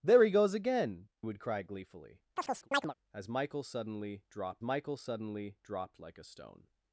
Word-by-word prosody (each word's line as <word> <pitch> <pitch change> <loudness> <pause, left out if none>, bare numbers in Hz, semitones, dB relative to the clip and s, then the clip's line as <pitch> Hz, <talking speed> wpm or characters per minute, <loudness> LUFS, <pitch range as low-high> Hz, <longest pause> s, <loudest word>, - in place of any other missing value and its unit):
"There 245 -2 +12
he 220 - +7
goes 205 0 +7
again!" 195 - 0
would 110 -2 -7
cry 100 -2 -2
gleefully, 95 +1 -14 0.9
as - - -11
Michael 140 +3 -2
suddenly 105 -4 -6
dropped 95 +5 -7
Michael 140 +3 -2
suddenly 105 -4 -6
dropped 95 0 -7
like - - -16
a - - -17
stone. - - -18
110 Hz, 145 wpm, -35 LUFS, 100-145 Hz, 0.9 s, There